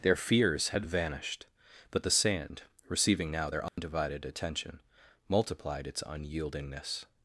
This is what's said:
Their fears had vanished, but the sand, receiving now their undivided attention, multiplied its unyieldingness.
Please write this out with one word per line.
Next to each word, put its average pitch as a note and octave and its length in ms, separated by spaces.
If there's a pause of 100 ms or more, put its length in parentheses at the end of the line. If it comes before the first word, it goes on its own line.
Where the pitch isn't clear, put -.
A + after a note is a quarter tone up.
Their F#2 140
fears A2 540
had G#2+ 140
vanished, D#2+ 640 (440)
but - 140
the - 60
sand, F2+ 520 (260)
receiving F2 440
now D#2 180
their D2 180
undivided D2+ 600
attention, D2+ 560 (480)
multiplied D2 580
its - 160
unyieldingness. D2 1000 (180)